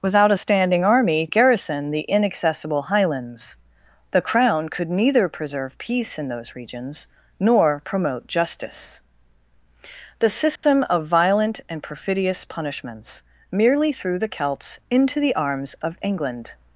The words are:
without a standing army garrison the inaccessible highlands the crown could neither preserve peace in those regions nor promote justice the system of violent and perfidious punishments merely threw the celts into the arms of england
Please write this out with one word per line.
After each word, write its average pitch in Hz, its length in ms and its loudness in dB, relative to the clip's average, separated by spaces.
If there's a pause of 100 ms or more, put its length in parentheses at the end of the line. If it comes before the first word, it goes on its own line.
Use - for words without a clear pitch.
without 208 280 6
a 196 60 4
standing 185 500 2
army 190 420 2
garrison 165 640 2
the 151 120 -2
inaccessible 160 840 -2
highlands 139 720 -2 (560)
the 180 100 4
crown 180 480 2
could 170 220 -6
neither 220 360 2
preserve 139 520 -8
peace 240 400 -2
in 143 80 -6
those 120 260 -8
regions 127 540 -8 (320)
nor 185 440 4
promote 160 440 -4
justice - 760 -4 (1160)
the 220 100 4
system 294 540 2
of 160 240 -2
violent 196 600 2
and 160 140 -8
perfidious 185 600 -4
punishments 127 800 -8 (260)
merely 277 420 2
threw 180 280 -4
the 214 80 -2
celts - 500 -2 (140)
into 262 280 2
the 285 140 0
arms 139 480 -2
of 165 220 -4
england 143 500 -4 (220)